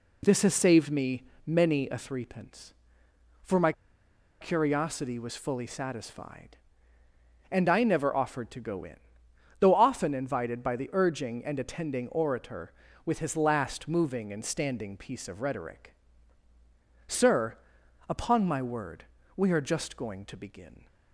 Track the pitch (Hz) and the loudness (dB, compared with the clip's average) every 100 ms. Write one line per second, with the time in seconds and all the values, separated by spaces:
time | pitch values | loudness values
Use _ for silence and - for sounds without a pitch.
0 | _ _ - 196 202 - 185 165 143 147 | _ _ 4 6 4 4 8 8 6 -2
1 | 131 127 - - - 165 170 143 135 120 | -2 -4 -8 -14 0 4 4 4 0 -6
2 | - 131 113 123 - - - _ _ _ | -6 -8 -8 -12 -16 -18 -20 _ _ _
3 | _ _ _ _ - 185 165 - _ _ | _ _ _ _ 0 2 2 0 _ _
4 | _ _ _ _ - 170 151 143 160 - | _ _ _ _ -4 0 2 2 -2 -4
5 | 123 120 117 - - 127 117 - 131 117 | -6 -6 -8 -8 -4 -4 -6 -6 -8 -8
6 | - - - - - - _ _ _ - | -12 -14 -16 -16 -20 -20 _ _ _ -20
7 | - _ - _ _ 185 180 185 240 165 | -20 _ -20 _ _ 0 4 4 4 4
8 | 143 - 123 - 113 131 110 98 80 - | 2 0 -2 -4 -10 -10 -8 -8 -8 -16
9 | _ _ - _ _ - 190 180 247 247 | _ _ -20 _ _ 4 6 8 6 4
10 | 160 135 131 131 120 120 127 123 139 190 | -2 -2 -2 -2 -2 -2 -2 -2 -2 2
11 | 180 143 127 120 143 139 123 - 160 131 | 2 2 -6 -4 -4 -6 -6 -6 -4 -4
12 | 123 - 156 120 - 98 85 - - - | -4 -2 0 -2 -6 -12 -12 -18 -20 -10
13 | - 156 160 160 151 151 131 - - 170 | -6 -4 -4 0 2 2 0 -6 -2 0
14 | 156 123 104 101 - - 143 120 104 98 | 0 -2 -8 -8 -6 -4 -2 -4 -6 -10
15 | - 120 - 95 139 117 82 - - _ | -10 -10 -10 -6 -4 -4 -8 -14 -20 _
16 | _ - _ _ _ - - _ _ _ | _ -20 _ _ _ -20 -20 _ _ _
17 | - - 247 156 113 - _ _ _ _ | -8 2 4 4 0 -8 _ _ _ _
18 | - 160 - 240 185 139 123 120 92 82 | -8 -6 2 2 2 0 -4 -6 -8 -12
19 | - _ _ - 196 165 135 160 - - | -20 _ _ -2 2 2 0 -2 -4 -8
20 | 120 95 101 92 101 - 87 - - _ | -8 -8 -12 -14 -16 -16 -20 -20 -20 _
21 | _ | _